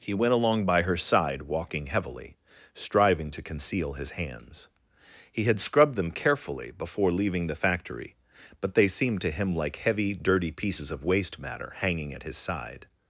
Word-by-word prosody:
He 100 Hz, -, -4 dB
went 120 Hz, +4 st, +3 dB
along 110 Hz, -3 st, +2 dB
by 90 Hz, -1 st, +4 dB
her 90 Hz, 0 st, -1 dB
side 85 Hz, -, +3 dB
walking 80 Hz, -2 st, -4 dB
heavily, 70 Hz, -, -5 dB, 0.4 s
striving 90 Hz, -7 st, +3 dB
to -, -, -7 dB
conceal 75 Hz, -2 st, -2 dB
his 70 Hz, -1 st, -5 dB
hands. -, -, -10 dB, 0.6 s
He 110 Hz, -, -3 dB
had 110 Hz, -3 st, +2 dB
scrubbed 145 Hz, +3 st, +5 dB
them 85 Hz, -4 st, -2 dB
carefully 145 Hz, -, -1 dB
before 95 Hz, -3 st, -1 dB
leaving 90 Hz, -2 st, -1 dB
the 75 Hz, -, -4 dB
factory 90 Hz, -1 st, -2 dB, 0.5 s
but 95 Hz, -1 st, -5 dB
they -, -, +8 dB
seemed 105 Hz, +2 st, +1 dB
to -, -, -1 dB
him 95 Hz, -4 st, -2 dB
like 75 Hz, -2 st, -3 dB
heavy 105 Hz, -3 st, 0 dB
dirty 95 Hz, -3 st, +1 dB
pieces 85 Hz, -5 st, -1 dB
of 75 Hz, -1 st, -8 dB
waste 90 Hz, 0 st, 0 dB
matter -, -, -9 dB
hanging 80 Hz, -7 st, -2 dB
at 65 Hz, -, -12 dB
his -, -, -6 dB
side. -, -, -4 dB
90 Hz, 175 wpm, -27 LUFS, 80-100 Hz, 0.6 s, they